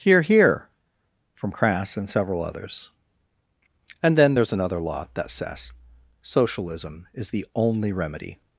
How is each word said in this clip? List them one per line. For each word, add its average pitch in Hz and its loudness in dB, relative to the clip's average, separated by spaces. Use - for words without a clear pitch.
("Hear, 185 6
hear" 190 4
from 101 -6
Crass 98 -2
and 98 -6
several 92 -2
others.) - -10
And 165 2
then 143 6
there's 120 2
another 90 -2
lot 80 -6
that - -6
says - -6
Socialism 87 -2
is 117 -4
the 101 -6
only 110 0
remedy. 85 -8